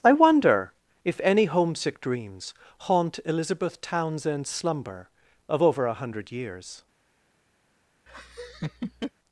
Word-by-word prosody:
I 240 +1 +10
wonder 320 0 +6 0.3
if 175 - -2
any 200 +3 +6
homesick 170 -5 -1
dreams 110 -8 -7 0.2
haunt 175 -4 +1
Elizabeth 165 +2 -3
Townsend's 155 -4 -3
slumber 125 - -5 0.4
of 155 +1 -1
over 140 -6 +4
a 115 - -1
hundred 110 -5 -10
years! 115 -7 -10
155 Hz, 95 wpm, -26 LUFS, 125-175 Hz, 0.4 s, I